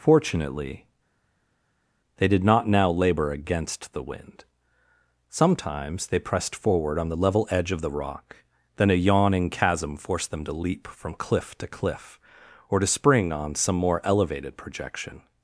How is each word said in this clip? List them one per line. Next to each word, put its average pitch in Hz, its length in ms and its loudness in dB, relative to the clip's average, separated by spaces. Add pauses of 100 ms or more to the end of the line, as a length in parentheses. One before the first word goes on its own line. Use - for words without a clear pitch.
Fortunately, 73 840 2 (1300)
they 95 100 2
did 95 160 4
not 110 240 4
now 98 220 4
labor 85 420 2
against 78 600 -6
the 73 80 -8
wind. - 420 -14 (840)
Sometimes 82 800 0
they 90 100 0
pressed - 360 -4
forward 80 440 0
on 82 100 -2
the 82 80 -4
level 98 340 2
edge 90 220 0
of 85 80 -4
the 78 100 -6
rock; 71 540 -10 (320)
then 101 140 4
a 90 120 4
yawning 98 460 4
chasm 82 480 -2
forced - 340 -6
them 78 140 -8
to 76 80 -8
leap 87 340 -6
from - 280 -12
cliff - 420 -4
to - 100 -12
cliff, - 540 -8 (480)
or 98 120 2
to 95 160 0
spring 113 360 4
on 76 240 -6
some 92 200 0
more 87 280 0
elevated 80 540 0
projection. - 640 -12 (220)